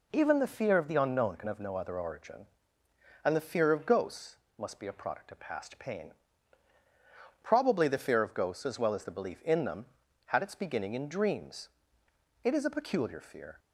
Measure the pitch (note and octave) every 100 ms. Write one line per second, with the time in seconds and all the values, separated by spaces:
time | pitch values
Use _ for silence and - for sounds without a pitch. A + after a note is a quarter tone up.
0 | _ C#4+ D4+ D4 B3+ - A3 F#3 D3+ D3+
1 | C3 B2+ A2 E2+ G#2+ G#2 G2+ F#2+ F2+ F2+
2 | E2+ D#2 - - G2+ _ _ _ _ _
3 | _ - D3+ D#3 D#3 F3+ D#3 D#3 D3 A#3
4 | - - - - _ - G#2 - G2 -
5 | - D2 - - - E2 - - - F#2+
6 | D2+ - _ _ _ _ _ _ _ _
7 | _ - - _ - A#3 C4 G3+ D3+ C3
8 | - A#2 G#2 - F#2 F2+ C3+ A2+ A2 G2+
9 | - F2+ F#2+ E2+ - D#3+ A#2 E2 A#2+ _
10 | _ _ - B2 G3 - F#3 A#2+ G2 B2
11 | D3 F3 G#3 B2+ C#2+ - - _ _ _
12 | _ _ _ _ A#3 D4+ C#4 D4 - F#3
13 | G#2 D#2+ - D#2 D2 - _